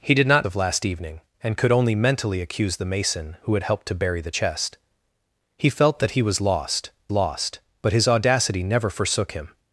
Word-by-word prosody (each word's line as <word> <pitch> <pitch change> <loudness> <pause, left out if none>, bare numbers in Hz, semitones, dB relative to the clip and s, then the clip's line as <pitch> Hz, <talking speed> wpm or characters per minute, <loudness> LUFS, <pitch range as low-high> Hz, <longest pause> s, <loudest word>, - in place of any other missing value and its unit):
He 145 - +4
did 140 0 +5
not 145 -5 +6
of 100 0 -5
last 95 +1 0
evening, 85 -4 -6 0.2
and 110 -2 -3
could 125 - +2
only 120 -2 +4
mentally 110 -5 +1
accuse 90 +1 -3
the 100 - -6
mason 90 -4 -2
who 110 - -1
had 100 - 0
helped 105 +1 -3
to - - -3
bury 90 -2 -2
the 85 0 -10
chest. - - -2 0.8
He 150 - +4
felt 150 +3 +3
that - - 0
he 130 - +1
was 105 -4 +1
lost 100 -2 -1 0.2
lost, - - -1 0.2
but 110 - 0
his 115 +1 +4
audacity 115 -5 +3
never 110 +2 0
forsook 85 - -1
him. - - -11
105 Hz, 205 wpm, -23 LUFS, 90-120 Hz, 0.8 s, not